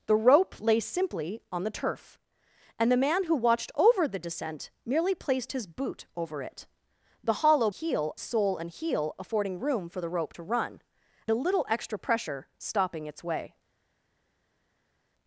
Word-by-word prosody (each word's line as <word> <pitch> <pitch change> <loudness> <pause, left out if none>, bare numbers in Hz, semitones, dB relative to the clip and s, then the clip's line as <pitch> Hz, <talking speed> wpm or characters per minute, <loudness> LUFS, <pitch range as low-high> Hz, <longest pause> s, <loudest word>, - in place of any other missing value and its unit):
The 215 - +6
rope 260 - +7
lay 220 +1 +4
simply 225 - -3
on 175 0 -3
the 215 - -2
turf, - - -5 0.6
and 230 +2 +4
the 250 - +6
man 315 +9 +3
who 330 -1 +3
watched 235 -3 +2
over 395 -8 +6
the 195 -7 -5
descent, 160 -3 -7
merely 325 +10 +2
placed 260 -7 -2
his 255 -7 -4
boot 175 +11 -6
over 160 -4 -5
it, - - -10 0.6
the - - 0
hollow 305 -8 +6
heel 185 - -2
sole 205 -5 0
and 170 +1 -7
heel 165 - -2
affording 200 -5 -2
room 240 -10 -1
for 180 +1 -6
the 170 - -3
rope 165 -3 -3
to 170 - -12
run, 235 +8 -2 0.5
a 225 - +4
little 360 - +1
extra 220 -2 -2
pressure 200 - -2
stopping 180 -7 -1
its 150 +3 -12
way. 165 -2 -4
220 Hz, 160 wpm, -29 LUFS, 170-270 Hz, 0.6 s, rope